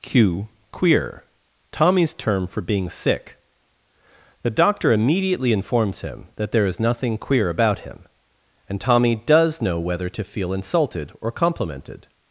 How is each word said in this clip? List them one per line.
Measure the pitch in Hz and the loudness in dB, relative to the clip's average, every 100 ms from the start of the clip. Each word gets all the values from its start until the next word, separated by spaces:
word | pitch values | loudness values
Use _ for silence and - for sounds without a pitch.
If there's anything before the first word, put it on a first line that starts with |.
Q | - 127 101 85 104 _ _ | 2 4 4 2 -6 _ _
"Queer." | - 180 120 65 - _ _ _ _ _ | -2 2 2 0 -12 _ _ _ _ _
Tommy's | - 165 190 165 | 0 2 2 0
term | - - 98 90 | -2 -2 -2 -2
for | - | -6
being | 87 101 90 | -2 -2 -2
sick. | - 139 90 - - _ _ _ _ _ _ _ _ _ _ | -2 -2 -2 -6 -20 _ _ _ _ _ _ _ _ _ _
The | 120 | -4
doctor | 113 180 202 151 | 2 2 2 2
immediately | 110 117 180 190 - 127 | 4 4 2 0 0 2
informs | 104 - 120 107 - | 0 2 0 0 -2
him | 76 57 - | -8 -10 -16
that | - 107 | -8 -2
there | 117 | 0
is | 98 87 | 0 0
nothing | 113 120 123 107 | -2 0 -2 -4
queer | - 135 95 | 0 0 0
about | 82 113 101 | 2 0 0
him, | - - - _ _ _ _ _ _ | -8 -16 -20 _ _ _ _ _ _
and | 98 | -4
Tommy | - 120 120 | 2 4 4
does | 113 - 156 165 156 | 0 4 4 4 0
know | 104 85 | -2 0
whether | 85 87 90 | -2 -2 -4
to | - | -6
feel | 98 107 92 | -8 -6 -4
insulted | 95 95 170 147 87 73 - | -4 -2 0 0 -4 -8 -8
or | 113 | -8
complimented. | - 170 165 87 67 - - _ _ _ | -2 -2 0 -6 -6 -12 -18 _ _ _